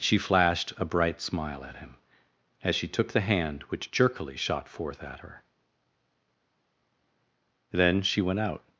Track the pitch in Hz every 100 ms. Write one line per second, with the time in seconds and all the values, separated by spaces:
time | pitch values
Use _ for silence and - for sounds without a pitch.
0 | - 104 - 95 87 87 - - 80 87
1 | 85 80 - 87 76 69 67 - 71 -
2 | _ _ _ _ _ _ 92 85 87 -
3 | 110 120 98 98 80 71 - 82 - -
4 | 127 - 73 65 - 76 - - 78 69
5 | 71 69 - - _ _ _ _ _ _
6 | _ _ _ _ _ _ _ _ _ _
7 | _ _ _ _ _ _ _ 90 90 92
8 | 95 104 90 95 107 76 _